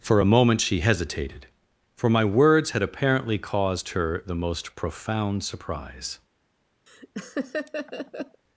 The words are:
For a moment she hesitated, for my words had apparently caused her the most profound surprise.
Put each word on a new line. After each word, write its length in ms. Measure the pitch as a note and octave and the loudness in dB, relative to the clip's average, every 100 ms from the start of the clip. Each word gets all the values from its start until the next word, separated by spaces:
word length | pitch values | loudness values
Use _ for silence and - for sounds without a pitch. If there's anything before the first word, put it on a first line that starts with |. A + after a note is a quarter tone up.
For 180 | - G#2+ | 4 4
a 60 | |
moment 380 | G2 A#2 A#2+ A2 | 8 8 8 4
she 220 | - F#2+ | 0 0
hesitated, 640 | F#2+ F#2 E2+ - C#2 - - _ _ _ _ | 2 2 -2 -6 -8 -10 -20 _ _ _ _
for 140 | - A#2 | -2 2
my 160 | A2+ | 2
words 460 | G#2+ G#2+ D3+ D#3 D3+ | 2 4 6 4 2
had 100 | A2+ | -2
apparently 560 | G2 - C#3 C3 A2+ G#2 | -4 0 0 0 0 -4
caused 520 | - G2+ G2 F2+ - | -2 0 0 -2 -4
her 340 | F#2+ E2 E2 | -4 -2 -4
the 100 | - | -6
most 400 | E2+ E2+ E2 - | -4 -4 -4 -8
profound 720 | - E2+ - - A2 G#2 G2+ | -8 -8 -6 -6 -2 -2 -4
surprise. 760 | - - - D#2 C2 - - - _ _ _ _ _ _ _ - - - - D4 - D4+ C#4+ D4+ D4 - - E4+ - _ _ | -6 -10 -10 -10 -10 -14 -14 -14 _ _ _ _ _ _ _ -20 -16 -14 -10 -8 -6 -8 -8 -12 -10 -12 -12 -12 -14 _ _